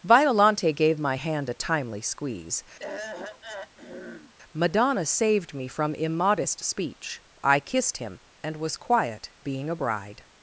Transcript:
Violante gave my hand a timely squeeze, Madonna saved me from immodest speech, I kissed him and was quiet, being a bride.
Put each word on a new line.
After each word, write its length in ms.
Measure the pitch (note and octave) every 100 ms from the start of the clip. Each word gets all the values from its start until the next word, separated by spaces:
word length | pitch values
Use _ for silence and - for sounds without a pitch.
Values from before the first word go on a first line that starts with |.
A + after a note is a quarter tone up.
Violante 680 | F3+ A#3+ D4+ A3 G#3+ G#3 E3
gave 240 | D3+ D#3 D3+
my 180 | C#3+
hand 360 | C3 D#3 D#3 C3
a 40 |
timely 460 | A#2+ - D#3+ B2 G#2
squeeze, 640 | - - C#3+ G2+ E2 - - - - - A3 - - - A3 G#3 - - - F3 F#3 D#3+ D3+ _ -
Madonna 500 | D#3 E3+ G3 B3+ A#3+
saved 480 | D#3 - A3 G#3+ F3
me 160 | C#3 C3
from 260 | - D3+
immodest 720 | D#3 D#3+ E3 F#3+ G3+ D#3+ -
speech, 580 | - - D#3 - - - _ -
I 180 | C#3 C#3+
kissed 380 | - C4 - -
him 220 | A2+ F#2 - _
and 140 | D3+ D3+
was 220 | D#3 -
quiet, 520 | - A#3+ C3+ G#2+ - -
being 260 | C#3 C3+ D3
a 80 |
bride. 500 | E3+ C3 G#2+ G2+ G#2 - _